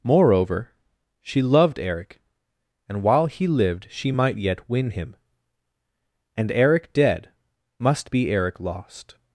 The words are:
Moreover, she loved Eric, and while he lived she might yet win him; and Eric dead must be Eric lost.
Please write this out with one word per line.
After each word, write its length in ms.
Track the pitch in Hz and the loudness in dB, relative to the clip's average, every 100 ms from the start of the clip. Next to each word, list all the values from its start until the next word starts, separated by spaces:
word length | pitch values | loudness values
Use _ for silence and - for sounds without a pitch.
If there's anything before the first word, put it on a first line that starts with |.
Moreover, 680 | 113 160 156 95 92 90 - _ _ _ _ _ | 2 4 6 4 0 -4 -8 _ _ _ _ _
she 200 | - 139 | -4 -2
loved 360 | 127 143 170 131 | 2 4 4 0
Eric, 400 | 92 85 - - _ _ _ _ _ _ - | -6 -6 -10 -20 _ _ _ _ _ _ -10
and 140 | 101 | -2
while 240 | 101 135 165 | 2 2 0
he 200 | - 185 | -2 -2
lived 400 | 143 95 87 - | 2 0 -2 -12
she 220 | - 139 | -8 -4
might 280 | 131 131 117 | 0 -2 -2
yet 320 | 98 92 - | -4 -4 -4
win 220 | 123 127 | -4 -4
him; 240 | 98 76 - _ _ _ _ _ _ _ _ _ _ _ - | -6 -10 -14 _ _ _ _ _ _ _ _ _ _ _ -6
and 160 | 107 | -4
Eric 420 | 120 135 165 - | 2 2 2 -2
dead 360 | 143 139 85 - _ _ _ _ _ | 0 0 0 -10 _ _ _ _ _
must 320 | 123 147 - | -2 -2 -2
be 200 | 127 123 | -4 0
Eric 300 | 101 90 - | -2 -2 -6
lost. 560 | 90 90 - - - _ _ | -10 -10 -14 -20 -20 _ _